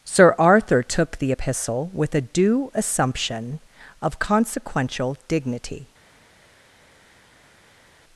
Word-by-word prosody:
Sir 185 -3 +7
Arthur 180 - +6
took 160 +6 -2
the 135 -2 -2
epistle 130 +3 -3
with 155 -3 -3
a 150 - +2
due 210 - 0
assumption 130 - -2 0.4
of 155 - -4
consequential 145 - -2
dignity. 135 -3 -6
150 Hz, 90 wpm, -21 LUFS, 130-185 Hz, 0.4 s, Sir